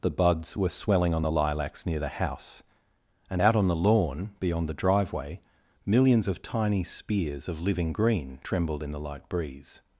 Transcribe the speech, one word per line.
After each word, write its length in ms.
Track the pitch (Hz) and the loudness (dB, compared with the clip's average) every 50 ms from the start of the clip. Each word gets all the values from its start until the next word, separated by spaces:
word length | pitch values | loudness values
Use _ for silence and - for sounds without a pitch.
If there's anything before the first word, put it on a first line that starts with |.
The 100 | - 92 | 0 -2
buds 460 | 76 - 90 87 85 80 82 - - | 2 4 4 4 4 2 -2 -8 -2
were 120 | - 95 87 | -2 -2 0
swelling 440 | - - - - 101 90 90 87 82 | -2 -2 0 2 4 4 4 4 2
on 100 | 80 | 2
the 100 | 80 80 | 2 2
lilacs 540 | 78 78 76 76 73 76 73 71 - - - | 2 2 2 0 0 -2 -4 -4 -6 -6 -4
near 160 | - 80 78 | -2 -2 -2
the 80 | 73 73 | -2 -4
house, 540 | - - 95 80 67 - - - - - - _ _ _ _ _ _ _ _ _ _ _ _ _ | -4 -4 -4 -4 -4 -8 -10 -14 -14 -16 -18 _ _ _ _ _ _ _ _ _ _ _ _ _
and 120 | 92 87 | -2 4
out 160 | 92 107 113 | 4 4 4
on 120 | 110 98 | 4 4
the 80 | 92 85 | 2 2
lawn, 560 | 82 85 104 113 110 87 73 67 76 95 104 - _ | 4 4 4 4 4 2 0 -2 -6 -8 -10 -6 _
beyond 300 | 95 87 85 85 82 78 | -2 -2 0 0 -2 -4
the 40 | 78 | -4
driveway, 680 | - - 92 95 101 98 87 - 73 67 73 82 - _ _ _ _ _ _ _ _ _ | 0 2 2 2 2 0 -2 -4 -8 -8 -8 -12 -12 _ _ _ _ _ _ _ _ _
millions 420 | 98 101 123 131 131 123 113 98 | 2 4 4 6 6 6 4 4
of 140 | 98 90 - | 0 -2 -4
tiny 420 | - - - 113 110 107 104 95 85 | -6 -6 -2 -2 0 0 0 0 -2
spears 640 | - - - - - 104 101 85 73 71 71 - | -4 -6 -10 -4 -2 0 0 0 -2 -4 -6 -6
of 140 | - 85 78 | -6 -6 -2
living 300 | 85 98 95 85 85 80 | -2 -2 0 0 0 -2
green 480 | 85 - 107 117 113 85 69 67 65 - - | 0 0 2 2 2 0 -4 -6 -12 -12 -6
trembled 400 | - - 90 85 78 76 73 76 | -2 -2 0 0 0 -2 -4 -6
in 60 | 73 | -6
the 100 | 73 73 | -6 -6
light 280 | 76 73 71 69 - _ | -8 -8 -10 -12 -8 _
breeze. 520 | - 87 82 71 67 69 69 - - - _ _ _ | -4 -4 -2 -4 -8 -12 -14 -16 -18 -18 _ _ _